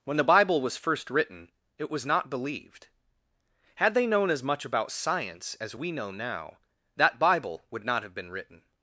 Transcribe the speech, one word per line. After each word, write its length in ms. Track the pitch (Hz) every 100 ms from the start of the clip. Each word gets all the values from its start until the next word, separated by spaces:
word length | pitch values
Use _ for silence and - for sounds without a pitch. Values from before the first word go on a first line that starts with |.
When 140 | - 151
the 60 |
bible 380 | 147 185 196 160
was 160 | 127 -
first 320 | 165 151 -
written 420 | 139 - 90 85 _ _ _
it 120 | 147
was 160 | 151
not 240 | 131 165 135
believed. 580 | 127 135 127 - - - _ _ _ _ _ _ _ _
Had 180 | - 208
they 120 | 233
known 240 | 240 208 190
as 140 | 147
much 220 | 131 143
about 260 | 131 120 107
science 640 | - 160 180 104 85 -
as 180 | - 110
we 180 | 113 170
know 200 | 156 104
now, 460 | 98 120 95 78 - _ _ _ -
that 220 | 151 117
bible 440 | 165 175 113 82 _
would 140 | 117
not 180 | 107 120
have 120 | 104
been 160 | 92 90
written. 320 | 92 - 82 _ _